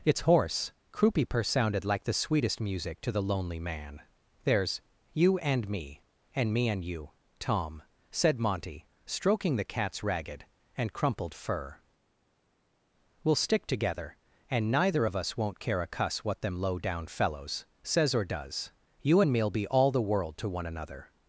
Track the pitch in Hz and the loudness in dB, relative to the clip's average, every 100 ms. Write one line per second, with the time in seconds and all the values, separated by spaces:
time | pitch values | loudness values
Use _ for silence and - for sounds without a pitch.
0 | - - - 170 82 - - _ _ - | 2 2 6 6 6 -4 -6 _ _ 2
1 | 220 160 131 120 107 135 110 98 98 101 | 4 4 0 0 0 2 2 2 0 0
2 | - 104 - 156 117 - 107 92 82 80 | 0 -2 0 2 2 0 -2 -2 -4 -6
3 | - 104 98 98 90 82 85 78 73 73 | -2 -2 0 0 0 -4 -6 -6 -10 -14
4 | - _ _ _ - 110 90 - _ _ | -18 _ _ _ 2 2 2 -6 _ _
5 | _ 151 180 190 151 131 101 101 71 71 | _ 2 4 4 0 0 0 -4 -6 -14
6 | _ _ _ - 110 113 120 101 87 82 | _ _ _ -2 0 2 2 0 -4 -6
7 | 76 _ _ _ - 104 80 78 - _ | -8 _ _ _ -2 -2 -2 -10 -18 _
8 | _ - 165 127 113 90 85 76 - _ | _ 0 0 2 0 0 -6 -14 -18 _
9 | - - 185 208 185 120 98 - 101 - | -10 -2 2 2 2 0 -2 -2 -2 -2
10 | 104 87 78 73 - _ _ - 113 - | -2 -2 -4 -12 -16 _ _ -6 -4 0
11 | 143 110 85 - - 82 69 - _ _ | -2 0 -6 -6 -4 -4 -4 -14 _ _
12 | _ _ _ _ _ _ _ _ _ _ | _ _ _ _ _ _ _ _ _ _
13 | _ _ 156 151 - 214 - 113 101 85 | _ _ 0 2 2 0 0 -2 0 -2
14 | 80 - _ _ _ 127 110 135 190 156 | -10 -14 _ _ _ 0 2 2 2 2
15 | 113 92 87 - 104 92 - 95 87 - | 0 0 -4 -2 -4 -2 -2 -2 -2 -4
16 | 104 - 110 98 104 90 95 90 95 85 | -4 -2 -4 -2 -4 -2 -2 -2 -4 -4
17 | 80 - 98 76 71 - - _ - 170 | -8 -2 -2 -2 -8 -10 -12 _ -2 0
18 | 151 127 92 87 69 - - _ _ _ | 2 0 -2 -6 -6 -10 -12 _ _ _
19 | 131 175 175 120 107 104 101 131 135 127 | 2 4 6 4 2 -2 2 4 4 2
20 | 104 104 82 78 110 87 85 80 76 69 | 2 0 0 -4 -4 -4 -4 -6 -8 -12
21 | - _ | -16 _